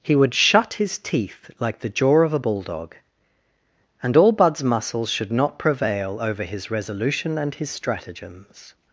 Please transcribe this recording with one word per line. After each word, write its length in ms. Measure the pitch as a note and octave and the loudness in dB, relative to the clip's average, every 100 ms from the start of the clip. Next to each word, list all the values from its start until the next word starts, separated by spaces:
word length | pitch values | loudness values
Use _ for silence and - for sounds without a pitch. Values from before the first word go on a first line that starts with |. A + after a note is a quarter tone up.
He 140 | - | 2
would 180 | D3 C3+ | 4 4
shut 400 | - - G3 - | 4 4 4 2
his 240 | - G#3 - | -4 -4 -4
teeth 540 | - D3 G2 - - _ | -2 -2 -2 -10 -20 _
like 200 | A#2 - | -6 -4
the 100 | A2+ | -6
jaw 340 | - C3 D#3 | 0 4 4
of 100 | E3 | 4
a 60 | D3 | 0
bulldog, 580 | B2 G2+ F#2 D#2+ E2 - _ _ _ _ _ _ _ _ _ _ | 0 -2 -4 -8 -10 -16 _ _ _ _ _ _ _ _ _ _
and 160 | B2 B2+ | 2 6
all 160 | G3+ | 6
Bud's 300 | G#3+ F3 D3+ | 6 2 4
muscles 480 | C3 A#2 - A#2 A2+ | 0 0 -2 -6 -4
should 220 | - G2+ | -4 -2
not 260 | A#2 C#3+ - | 0 0 0
prevail 600 | D#3 C3 A2 G2+ G2 G#2 | -2 0 -2 -2 -4 -4
over 240 | A2 G2+ | -6 -4
his 260 | F2+ G2+ - | -6 -8 -6
resolution 680 | A2 G#2 G2+ B2 D3+ E3 D#3 | -6 -6 -4 -2 -2 -4 -4
and 180 | D3 | -4
his 140 | - D3+ | -6 -10
stratagems. 1040 | - - G#2 - F2 F2+ F#2 G#2 - - _ _ | -6 -6 -6 -8 -14 -16 -18 -20 -20 -20 _ _